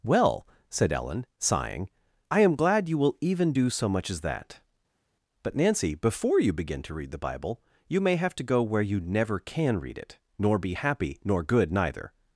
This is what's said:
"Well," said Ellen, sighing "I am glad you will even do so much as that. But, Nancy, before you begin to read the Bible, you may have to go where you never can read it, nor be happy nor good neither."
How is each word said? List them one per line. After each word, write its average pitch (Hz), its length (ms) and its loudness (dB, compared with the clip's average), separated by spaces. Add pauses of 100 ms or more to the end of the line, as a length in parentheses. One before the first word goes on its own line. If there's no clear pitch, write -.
"Well," 113 440 2 (200)
said 90 240 0
Ellen, 71 360 -4 (100)
sighing 95 500 -2 (440)
"I 175 80 2
am 190 160 6
glad 175 340 2
you 160 80 0
will 143 240 2
even 175 320 2
do 127 180 2
so 117 200 -2
much 95 200 0
as 85 120 -6
that. 73 400 -8 (840)
But, 95 140 -4
Nancy, 156 360 0
before 226 460 0
you 110 140 2
begin 76 300 -6
to 78 120 -12
read 71 160 -8
the 71 140 -10
Bible, 67 340 -6 (300)
you 175 100 0
may 190 160 2
have 175 220 -4
to 135 80 -8
go 123 180 2
where 107 200 0
you 101 180 0
never 101 400 -2
can 127 400 -2
read 64 180 -10
it, - 220 -16 (180)
nor 104 220 2
be 90 160 -4
happy 90 500 -4
nor 92 220 0
good 110 260 2
neither." 90 400 -2 (240)